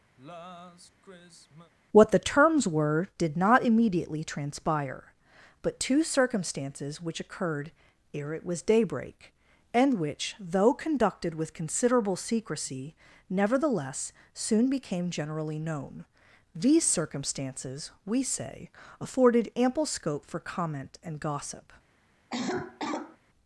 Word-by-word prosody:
What 215 Hz, +1 st, +10 dB
the 185 Hz, -, +6 dB
terms 290 Hz, -, +5 dB
were 155 Hz, +2 st, +1 dB
did 165 Hz, -4 st, -1 dB
not 225 Hz, +10 st, +6 dB
immediately 215 Hz, -10 st, +2 dB
transpire; 145 Hz, -1 st, -5 dB, 0.5 s
but 485 Hz, -, -3 dB
two 295 Hz, -, +2 dB
circumstances 160 Hz, -, -2 dB
which 165 Hz, -1 st, -7 dB
occurred 165 Hz, -5 st, -6 dB, 0.4 s
ere 145 Hz, +1 st, -7 dB
it 160 Hz, -, -9 dB
was 175 Hz, -3 st, -4 dB
daybreak, 220 Hz, 0 st, 0 dB, 0.4 s
and 250 Hz, +1 st, +4 dB
which, 150 Hz, -3 st, -4 dB
though 195 Hz, +6 st, +3 dB
conducted 220 Hz, -, -1 dB
with 160 Hz, 0 st, -6 dB
considerable 205 Hz, -, +1 dB
secrecy, 155 Hz, -, -5 dB, 0.3 s
nevertheless 200 Hz, -, 0 dB, 0.2 s
soon 230 Hz, +3 st, +2 dB
became 195 Hz, -10 st, -3 dB
generally 155 Hz, -1 st, -5 dB
known 155 Hz, -3 st, -8 dB, 0.5 s
these 300 Hz, -, +5 dB
circumstances, 140 Hz, -3 st, -2 dB
we 240 Hz, +7 st, 0 dB
say, 250 Hz, -1 st, -5 dB, 0.3 s
afforded 240 Hz, -4 st, +4 dB
ample 255 Hz, +5 st, +2 dB
scope 155 Hz, -, -4 dB
for 175 Hz, -, -8 dB
comment 155 Hz, -5 st, -7 dB
and 155 Hz, -2 st, -10 dB
gossip. 145 Hz, -2 st, -7 dB
175 Hz, 100 wpm, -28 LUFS, 155-235 Hz, 0.5 s, What